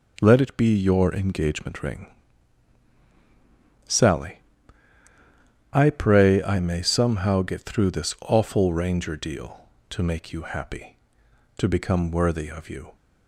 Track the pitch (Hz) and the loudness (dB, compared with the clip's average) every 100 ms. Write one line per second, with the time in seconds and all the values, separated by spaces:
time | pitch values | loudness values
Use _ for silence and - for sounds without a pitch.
0 | _ - 104 127 135 - 113 104 95 92 | _ 2 6 6 4 0 2 2 2 2
1 | 92 - 95 90 78 78 - - 73 57 | 2 0 -4 -2 -2 -4 -10 -10 -10 -10
2 | 92 _ _ _ _ _ _ _ _ _ | -18 _ _ _ _ _ _ _ _ _
3 | _ _ _ _ _ _ _ _ _ - | _ _ _ _ _ _ _ _ _ 2
4 | 113 76 73 - _ _ _ _ _ _ | 2 2 -6 -16 _ _ _ _ _ _
5 | _ _ _ _ _ _ _ 143 147 147 | _ _ _ _ _ _ _ 2 2 2
6 | 110 104 98 98 - 101 87 87 87 - | 4 6 8 4 2 -2 -2 -2 -2 0
7 | 120 107 101 95 92 - - - 95 85 | 0 0 0 0 -2 -8 -6 0 0 0
8 | 73 - - 110 104 110 92 82 90 90 | -8 -10 0 0 2 0 0 0 -2 -2
9 | 85 76 80 69 58 - _ _ _ - | -4 -8 -10 -10 -14 -20 _ _ _ -4
10 | 87 82 - 82 - 78 67 - - _ | -4 -4 -8 -12 -10 -10 -10 -12 -14 _
11 | _ _ _ _ _ - 104 87 - 90 | _ _ _ _ _ -4 0 0 0 -2
12 | 85 85 87 80 76 78 - 67 - _ | 0 0 0 0 -8 -14 -14 -16 -16 _
13 | _ _ | _ _